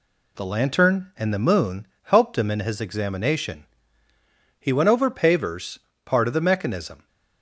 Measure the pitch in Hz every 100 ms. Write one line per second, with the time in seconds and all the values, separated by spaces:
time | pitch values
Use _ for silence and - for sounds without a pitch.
0 | _ _ _ - 95 104 135 160 180 190
1 | 185 - 110 101 123 202 104 92 - _
2 | - 208 233 - 104 107 101 107 104 107
3 | 101 95 117 156 - 76 - _ _ _
4 | _ _ _ _ _ _ 143 131 180 233
5 | 262 - 165 170 95 87 - - _ _
6 | - 123 113 147 170 185 143 92 78 76
7 | _ _ _ _